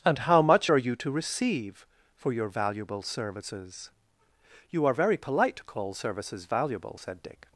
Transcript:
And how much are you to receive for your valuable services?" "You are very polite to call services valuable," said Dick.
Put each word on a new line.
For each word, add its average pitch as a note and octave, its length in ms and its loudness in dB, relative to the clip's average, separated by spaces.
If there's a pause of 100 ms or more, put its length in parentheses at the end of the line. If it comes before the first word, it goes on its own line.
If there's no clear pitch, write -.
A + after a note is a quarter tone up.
And D#3 160 4
how E3+ 220 6
much D#3 300 6
are D3 100 6
you A#2+ 180 -2
to C#3+ 140 -6
receive D3 760 -4 (300)
for C3 160 -4
your A2+ 160 -2
valuable G#2 540 -4
services?" G2 880 -10 (800)
"You D#3+ 140 0
are C3+ 80 6
very E3+ 240 4
polite F3 400 0
to - 80 -16
call G2 300 -6
services G2 520 -6
valuable," A#2 520 -4
said F2+ 260 -12
Dick. - 220 -16 (120)